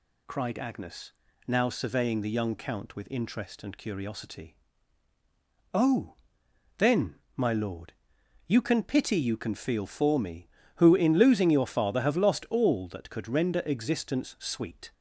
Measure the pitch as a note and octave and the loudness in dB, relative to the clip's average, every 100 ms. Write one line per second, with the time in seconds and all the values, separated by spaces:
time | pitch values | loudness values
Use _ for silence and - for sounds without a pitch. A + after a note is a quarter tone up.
0 | _ _ - - A#2+ A#2 B2 - F2+ - | _ _ -10 -6 -4 -4 -8 -8 -12 -12
1 | - _ _ _ - B2 B2 - B2 B2 | -18 _ _ _ -2 0 0 -2 -4 0
2 | A#2+ A2 G#2 A#2 A#2 G#2+ - G#2+ G2+ - | 0 0 -2 -2 -2 -4 -4 -6 -6 -12
3 | G2+ C3 A2+ - F#2+ - G#2+ - A2 G2 | -8 -6 -6 -6 -10 -12 -12 -10 -8 -6
4 | G2 G#2+ - - D#2+ _ _ _ _ _ | -8 -10 -14 -14 -16 _ _ _ _ _
5 | _ _ _ _ _ _ _ F#3+ C4 A#3+ | _ _ _ _ _ _ _ 2 2 2
6 | F#2 - _ _ _ _ _ - A3 B3 | -2 -16 _ _ _ _ _ 2 4 4
7 | F#2+ - _ - B2 A2+ G#2 E2+ F2 _ | 0 -8 _ -2 0 0 -2 -6 -14 _
8 | _ _ _ _ - A3+ - A#3+ - D4 | _ _ _ _ 2 2 4 0 2 0
9 | - F#3+ B2 A2+ A#2 G2+ - A2+ F#2+ - | 2 0 0 -2 -4 -4 -2 -2 -4 0
10 | D3 D3 F#2+ E2+ - _ _ - E3+ F#3 | 2 2 -2 -8 -16 _ _ 4 6 8
11 | D#3+ D#3+ C4 G3+ F3+ D3 B2 - G#2 A#2+ | 4 6 6 6 4 4 2 0 0 0
12 | C3 D3+ G3+ D3+ - A#3 G#3+ G#2 F2+ F#2+ | 0 2 0 0 -4 0 2 2 -4 -12
13 | - A#2 G#2+ C#3 F3+ F3 D#3 B2+ A2+ D#3+ | -10 -10 -2 0 0 -2 -4 -4 -2 -4
14 | - C3 C#3 - - - G2 - - _ | -2 -4 -4 -12 -12 -8 -8 -10 -20 _